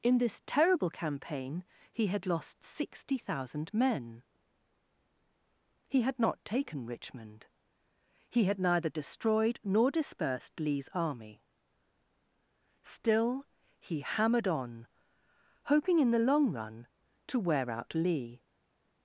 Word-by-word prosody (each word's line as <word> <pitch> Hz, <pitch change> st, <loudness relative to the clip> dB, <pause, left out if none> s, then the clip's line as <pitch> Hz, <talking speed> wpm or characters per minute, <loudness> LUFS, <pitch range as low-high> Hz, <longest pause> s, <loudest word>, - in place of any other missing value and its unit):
In 245 Hz, +1 st, +6 dB
this 240 Hz, -3 st, 0 dB
terrible 320 Hz, -, +4 dB
campaign 150 Hz, 0 st, -5 dB, 0.3 s
he 225 Hz, -2 st, 0 dB
had 205 Hz, +2 st, -2 dB
lost 170 Hz, -3 st, -2 dB
sixty 270 Hz, -, -3 dB
thousand 150 Hz, -, -5 dB
men. 130 Hz, -, 0 dB, 1.6 s
He 270 Hz, -2 st, +3 dB
had 255 Hz, +2 st, -1 dB
not 225 Hz, -2 st, +1 dB
taken 170 Hz, -, -3 dB
Richmond. 110 Hz, -2 st, -11 dB, 0.8 s
He 235 Hz, -3 st, +3 dB
had 200 Hz, +1 st, +1 dB
neither 175 Hz, -2 st, +3 dB
destroyed 220 Hz, +9 st, 0 dB
nor 220 Hz, +6 st, +4 dB
dispersed 225 Hz, -, -3 dB
Lee's 145 Hz, -3 st, -1 dB
army. 120 Hz, -, -4 dB, 1.4 s
Still 230 Hz, +5 st, +1 dB, 0.3 s
he 160 Hz, -4 st, -5 dB
hammered 225 Hz, +8 st, +2 dB
on, 120 Hz, -8 st, -3 dB, 0.8 s
hoping 300 Hz, +4 st, +4 dB
in 255 Hz, -6 st, +5 dB
the 235 Hz, -, +4 dB
long 275 Hz, +1 st, +4 dB
run 115 Hz, -2 st, -8 dB, 0.4 s
to 255 Hz, -, +1 dB
wear 150 Hz, -, +1 dB
out 115 Hz, 0 st, -6 dB
Lee. 150 Hz, -8 st, -1 dB
180 Hz, 115 wpm, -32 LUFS, -, 1.6 s, In